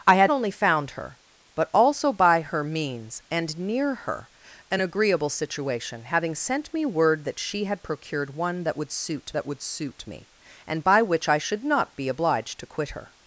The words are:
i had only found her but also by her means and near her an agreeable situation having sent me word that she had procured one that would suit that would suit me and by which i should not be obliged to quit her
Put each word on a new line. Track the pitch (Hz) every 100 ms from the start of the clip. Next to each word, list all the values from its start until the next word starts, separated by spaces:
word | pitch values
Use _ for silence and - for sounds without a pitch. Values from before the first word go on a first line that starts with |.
| -
i |
had | 190 196
only | 269 214
found | - 196 156 143
her | - - 135 _ _ _
but | - 165
also | 196 254 285 294
by | 214 180 165
her | 151 160
means | 147 160 147 120 110 - _
and | 170 165 156
near | 190 240 285
her | 254 - - - _ - - -
an | 190
agreeable | 185 196 214 170 147
situation | - 156 - 139 120 - 117
having | 117 170 165
sent | 156 - 269 294
me | 320 302
word | 160 160 156
that | 143 -
she | - 208
had | 202 202
procured | - 151 - 147 139
one | 139 175 180
that | 160 143
would | 151
suit | - - 143 -
that | 151 160
would | 139
suit | - - 147 - -
me | 82 - _ - - -
and | 160
by | 190 208
which | 220 165 -
i | 151
should | - 208
not | 277 277 - -
be | 131
obliged | 131 165 123 113 -
to | -
quit | - 147
her | - 110 _